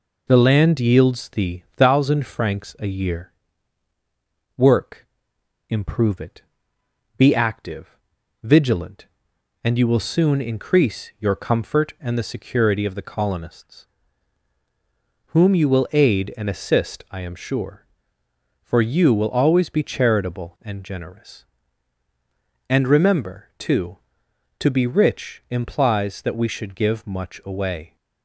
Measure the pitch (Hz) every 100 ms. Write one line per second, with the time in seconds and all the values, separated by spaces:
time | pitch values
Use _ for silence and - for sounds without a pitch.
0 | _ _ - 127 123 139 165 143 120 123
1 | 131 123 - - 90 87 _ - 127 143
2 | 139 147 135 - 110 101 - - 104 95
3 | 92 85 85 _ _ _ _ _ _ _
4 | _ _ _ _ _ - 131 120 - -
5 | _ _ _ _ _ _ _ 110 98 -
6 | 113 95 82 - _ _ _ _ _ _
7 | _ _ 135 117 117 - 90 78 87 _
8 | _ _ _ _ 110 156 131 92 85 98
9 | - _ _ _ _ _ 117 120 120 117
10 | - - 160 139 120 113 - 185 127 -
11 | - _ 104 98 - 117 110 151 151 -
12 | 127 120 113 - - 123 110 101 101 95
13 | - - 104 90 85 - _ - _ _
14 | _ _ _ _ _ _ _ _ _ _
15 | _ _ _ 160 185 185 147 131 127 151
16 | 139 98 98 - 104 - - 131 - -
17 | - 95 90 90 - 131 92 98 _ _
18 | _ _ _ _ _ _ _ 120 113 151
19 | 170 104 107 120 147 175 180 151 147 -
20 | 123 107 90 92 85 _ 110 98 95 92
21 | 87 98 - - _ _ _ _ _ _
22 | _ _ _ _ _ _ _ 135 131 147
23 | 190 180 101 95 _ _ - 120 87 95
24 | _ _ _ _ _ _ 147 131 123 156
25 | 170 - - - _ 123 117 - 131 107
26 | 101 - 123 113 113 - 101 92 107 110
27 | 101 95 90 - 98 95 95 85 78 _
28 | _ _